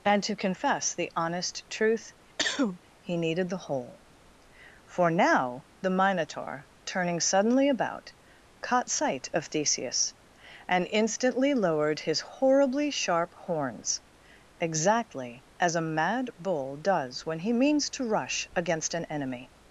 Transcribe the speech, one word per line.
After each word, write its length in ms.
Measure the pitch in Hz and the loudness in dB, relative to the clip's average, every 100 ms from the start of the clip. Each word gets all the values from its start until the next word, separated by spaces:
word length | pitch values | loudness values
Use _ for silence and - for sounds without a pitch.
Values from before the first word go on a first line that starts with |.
And 200 | 208 208 | 4 2
to 120 | 190 | 2
confess 600 | 202 196 180 277 175 - | -2 -2 0 0 0 -2
the 160 | - 170 | -4 -4
honest 540 | - 165 175 180 - - | -2 -2 -2 -4 -8 -12
truth, 460 | - 220 226 - - - - - - 233 180 - - | 0 2 2 -4 -20 -16 -4 -4 0 -2 -2 -16 -16
he 160 | - 175 | -4 -2
needed 320 | 165 165 180 | 0 0 -2
the 160 | 190 | -6
whole; 380 | - 139 123 - - - - - - - - - | -6 -6 -6 -16 -20 -20 -20 -20 -20 -20 -20 -20
for 260 | - - 175 | -8 2 4
now 540 | 165 285 277 127 127 - - | 6 6 4 2 -6 -14 -4
the 80 | 185 | 0
Minotaur, 800 | 185 196 185 151 - 135 139 - - | 4 4 2 -2 -6 -8 -10 -14 -14
turning 360 | - 190 175 170 | -6 -2 -2 0
suddenly 500 | - 190 220 254 277 | 2 2 4 4 4
about, 420 | 233 147 - - - - - - - | 2 -2 -6 -14 -20 -20 -20 -20 -14
caught 300 | - 247 240 | -2 -2 0
sight 400 | - 285 - - | -2 -2 -2 -4
of 140 | 175 - | -4 -2
Theseus, 680 | 156 147 - 123 - - - - - - - - | -2 0 -2 -4 -2 -4 -6 -20 -20 -20 -16 0
and 180 | 180 175 | 0 2
instantly 680 | 214 220 - 254 254 277 | 0 0 0 0 2 2
lowered 460 | 269 185 156 151 151 | 4 2 2 2 0
his 200 | - 151 | -2 -4
horribly 680 | - - 269 269 277 269 294 | -6 0 4 6 4 2 -2
sharp 440 | - - 170 170 | -2 0 0 0
horns, 680 | - - 160 135 107 - - - - - - - - | -6 -4 -2 -2 -4 -6 -6 -8 -20 -20 -20 -20 -6
exactly 840 | 170 156 175 226 226 135 123 120 - - | -4 0 2 2 0 -10 -12 -14 -20 0
as 160 | 175 | 0
a 140 | 170 160 | 2 0
mad 400 | 156 165 240 247 - | 0 0 0 -4 -6
bull 380 | 180 160 135 143 | -4 -2 -4 -2
does 480 | 185 180 131 127 | 0 2 0 -6
when 140 | - 160 | -6 -4
he 160 | 190 | 0
means 340 | 240 277 302 - | 2 4 2 -2
to 180 | - 240 | -6 -2
rush 400 | 196 123 - - | -2 -2 -6 -4
against 380 | 190 175 160 - | -4 -2 -2 -2
an 140 | 170 - | -6 -4
enemy. 440 | 151 135 123 131 - - | -6 -4 -8 -12 -20 -20